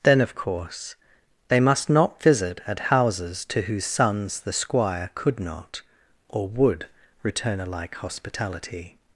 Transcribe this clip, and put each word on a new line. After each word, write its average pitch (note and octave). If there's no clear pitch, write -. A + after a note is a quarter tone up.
Then, C3+
of -
course, -
they B2
must C3
not D3+
visit G2
at -
houses F#2
to -
whose G2+
sons G#2
the -
Squire F#2
could C3+
not E2
or G2+
would A2
return G#2
a F#2
like F2
hospitality. -